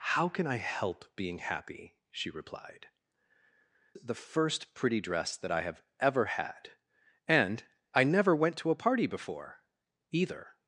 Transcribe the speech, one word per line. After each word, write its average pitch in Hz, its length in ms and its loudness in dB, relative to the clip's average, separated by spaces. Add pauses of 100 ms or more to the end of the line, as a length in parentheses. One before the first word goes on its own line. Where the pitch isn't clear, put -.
"How 160 240 2
can 175 200 -2
I 127 100 -2
help - 580 -6
being 87 220 -4
happy?" - 600 -8 (100)
she - 200 -8
replied. - 600 -14 (1040)
"The 117 200 -6
first - 600 -2
pretty 113 260 2
dress 87 360 -2
that - 140 -6
I 85 120 2
have 85 180 -6 (180)
ever 131 280 4
had - 440 -6 (560)
and 113 380 2 (280)
I 131 100 6
never 180 320 6
went 160 240 2
to 165 120 0
a 156 40 2
party 233 320 2
before, 85 540 -8 (500)
either." - 440 -2 (120)